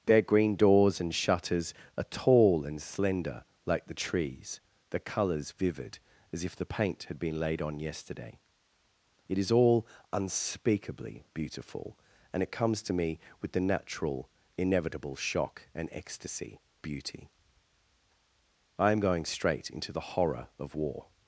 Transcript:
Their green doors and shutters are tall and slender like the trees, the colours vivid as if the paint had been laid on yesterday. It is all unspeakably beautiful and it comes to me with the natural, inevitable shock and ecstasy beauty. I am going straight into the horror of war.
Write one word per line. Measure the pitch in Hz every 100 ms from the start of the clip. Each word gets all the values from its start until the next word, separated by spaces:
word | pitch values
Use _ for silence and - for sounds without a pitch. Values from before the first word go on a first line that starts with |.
| -
Their | 110
green | 98 104 107
doors | 95 104 98 101 -
and | 87
shutters | 80 - 90 - 87 82 - -
are | -
tall | - - - 127 107 82
and | 73 76
slender | - - 98 92 76 60 - _
like | - 82
the | -
trees, | 80 - 92 73 67 - - _ _ _
the | 90
colours | - - 98 78 73
vivid | - 92 69 60 - _ _ _
as | 82
if | 85
the | -
paint | 90 - 101 -
had | - 76
been | 82 78
laid | 80 80
on | 78 76
yesterday. | 78 76 - - 57 - _ _ _ _ _ _ _ _ -
It | 95
is | 95
all | 117 120 117 - - _
unspeakably | 98 95 - - - 120 104 - - 57 55 -
beautiful | 80 76 - - - - - _ _ _
and | 87
it | 92
comes | - 113 107
to | -
me | 90 82 80 - -
with | -
the | 92
natural, | 95 95 - - 78 67 - _ _ -
inevitable | 92 95 76 73 71 67
shock | - 90 71 - -
and | 80 82
ecstasy | - - - - - 55 - _ _
beauty. | 76 71 - - - _ _ _ _ _ _ _ _ _ _ _ _ _ _ -
I | 101
am | 107
going | 98 87
straight | 80 - 90 67 -
into | 76 -
the | 80 -
horror | - 85 60 67 -
of | 71
war. | 76 76 - - _